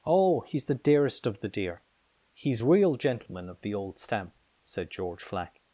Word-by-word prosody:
"Oh 180 Hz, 0 st, +5 dB
he's 150 Hz, -3 st, -4 dB
the 145 Hz, -, +1 dB
dearest 145 Hz, -1 st, +4 dB
of 105 Hz, -5 st, -4 dB
the 110 Hz, -, -3 dB
dear." 95 Hz, -4 st, -5 dB, 0.5 s
"He's 125 Hz, -5 st, -1 dB
real 170 Hz, +3 st, +6 dB
gentleman 90 Hz, -8 st, -3 dB
of 90 Hz, 0 st, -16 dB
the 105 Hz, 0 st, -5 dB
old 100 Hz, -2 st, -6 dB
stamp," -, -, -4 dB, 0.3 s
said -, -, -4 dB
George 90 Hz, -2 st, -7 dB
Flack. -, -, -7 dB
120 Hz, 180 wpm, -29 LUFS, 95-150 Hz, 0.5 s, real